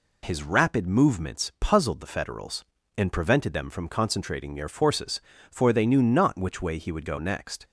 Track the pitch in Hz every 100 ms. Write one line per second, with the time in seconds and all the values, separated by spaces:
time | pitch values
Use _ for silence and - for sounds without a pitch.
0 | _ _ - 80 73 104 160 120 90 104
1 | 147 101 73 - - _ - 208 131 73
2 | 80 87 71 57 50 - _ _ _ -
3 | 95 - 82 139 95 78 69 - 85 -
4 | 110 101 - 71 71 71 76 - 151 -
5 | - - _ - - - 123 117 110 135
6 | 120 135 196 - 92 - 87 80 90 80
7 | 78 76 87 95 - - -